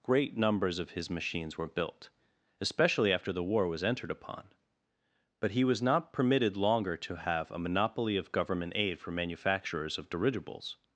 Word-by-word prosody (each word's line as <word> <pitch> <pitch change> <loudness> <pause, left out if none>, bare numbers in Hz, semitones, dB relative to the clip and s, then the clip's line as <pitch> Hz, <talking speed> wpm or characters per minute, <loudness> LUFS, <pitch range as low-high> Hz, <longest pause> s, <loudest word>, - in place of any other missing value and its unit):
Great 135 +3 +3
numbers 100 -5 +2
of 85 - -6
his 85 -1 -6
machines 85 -1 -4
were 80 - -3
built, 80 - -5 0.5
especially 100 -2 +4
after 90 +2 0
the 90 -2 -3
war 95 +1 +2
was 80 -2 -4
entered - - 0
upon. - - -9 0.9
But 110 - 0
he 125 +4 +3
was 125 -1 +3
not 165 +7 +3
permitted 125 -7 +3
longer 100 -4 +2
to 90 - -7
have 80 -1 -2
a - - -7
monopoly 105 +4 +1
of 90 - -5
government 85 -2 -1
aid 100 -6 +1
for - - -9
manufacturers 85 -1 -1
of - - -13
dirigibles. - - -3
95 Hz, 170 wpm, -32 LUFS, 85-110 Hz, 0.9 s, especially